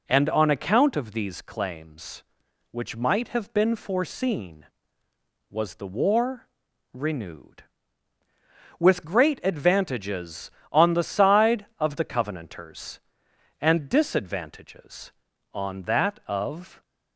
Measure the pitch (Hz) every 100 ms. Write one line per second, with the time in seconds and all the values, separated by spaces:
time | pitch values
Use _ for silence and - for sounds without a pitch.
0 | _ 131 143 151 151 143 - 220 285 156
1 | 110 107 101 87 - - 98 82 80 78
2 | - - _ _ _ _ _ 120 113 113
3 | 127 202 240 240 202 208 220 233 - 185
4 | 175 - 262 156 90 78 - _ _ _
5 | _ _ _ _ _ 104 107 - 98 98
6 | 175 220 247 254 _ _ _ _ _ 127
7 | 151 147 95 76 - - _ _ _ _
8 | _ _ _ _ _ _ - - 175 185
9 | 156 202 302 277 196 156 156 196 185 123
10 | 98 95 85 80 - _ _ 151 170 170
11 | 165 - 196 202 220 233 - _ 156 143
12 | 160 123 107 92 82 - 82 - - -
13 | _ _ _ _ _ _ 151 165 139 269
14 | 311 156 92 95 78 - - - - -
15 | - _ _ _ _ 104 98 95 95 117
16 | 185 - - 101 107 160 175 - _ _
17 | _